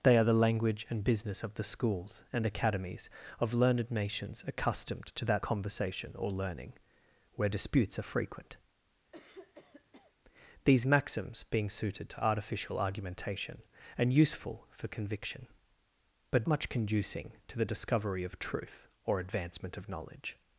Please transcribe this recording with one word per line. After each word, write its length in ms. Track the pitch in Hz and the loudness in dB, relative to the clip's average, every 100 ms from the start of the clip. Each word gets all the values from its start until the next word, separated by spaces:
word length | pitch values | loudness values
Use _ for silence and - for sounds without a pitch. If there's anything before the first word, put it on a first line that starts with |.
They 140 | 131 120 | 8 8
are 60 | |
the 180 | 113 113 | 8 6
language 460 | 113 113 113 107 - | 6 4 2 0 -4
and 140 | 113 | 0
business 400 | 101 110 107 95 | 2 2 0 -2
of 100 | 104 | -4
the 80 | - | -4
schools 600 | 104 - 117 95 95 - - | -4 0 0 0 -4 -16 -6
and 100 | 120 | -2
academies 640 | 110 - 117 101 92 101 - - - - | -2 2 0 0 -4 -8 -12 -14 -18 -4
of 140 | 113 | 0
learned 380 | 117 127 123 113 | 4 4 4 0
nations 520 | 110 101 - 101 - - | -2 -2 -2 -6 -6 -6
accustomed 600 | - - 107 - - - | -2 0 0 -2 -6 -8
to 100 | - | -4
that 200 | 117 104 | 0 0
conversation 760 | - 107 101 - 95 - - - | 0 -2 -2 -2 -2 -4 -8 -4
or 140 | 104 | -4
learning, 420 | 95 95 76 69 - _ _ _ _ _ | -2 -4 -4 -10 -16 _ _ _ _ _
where 140 | - 104 | -2 0
disputes 480 | 104 - 143 104 - | 0 2 4 4 -2
are 180 | - | -2
frequent; 420 | 120 101 - - - _ _ _ _ _ 320 - 381 - - - - _ - _ _ - - - - | -4 -4 -8 -16 -20 _ _ _ _ _ -20 -20 -20 -20 -20 -20 -20 _ -20 _ _ -20 -20 -20 0
these 240 | - 131 127 | 6 6 6
maxims 560 | 143 - - 92 117 | 4 4 -4 -4 -10
being 260 | - 110 104 | -2 -2 0
suited 400 | - 104 - 104 | -2 -4 -4 -10
to 140 | - | 0
artificial 540 | 110 107 - 107 - 98 | 0 0 -2 -4 -2 -2
argumentation 840 | 98 101 95 92 - 98 - - - - - - | -2 -2 -6 -6 -6 -4 -6 -10 -18 -20 -12 0
and 160 | 123 | 4
useful 560 | 135 156 - - - - | 6 6 4 -4 -10 -14
for 160 | - 107 | -10 -8
conviction, 600 | - 101 104 - - 123 - _ _ _ _ _ _ _ | -6 -4 -4 -6 -8 -14 -20 _ _ _ _ _ _ _
but 160 | 127 113 | 0 2
much 220 | 156 - | 0 0
conducing 640 | 123 107 107 98 - - - - | -2 0 0 0 -4 -8 -18 -12
to 100 | 120 | -4
the 60 | |
discovery 580 | 110 110 - 113 104 92 | 0 0 2 0 0 -4
of 160 | 90 - | -4 -4
truth 480 | - - - - - _ | -4 -4 -6 -16 -20 _
or 160 | - 98 | -2 -2
advancement 580 | 92 101 87 - 90 98 | 0 -4 -4 -6 -6 -8
of 120 | 92 | -8
knowledge. 500 | 85 - - - - _ | -8 -8 -12 -12 -14 _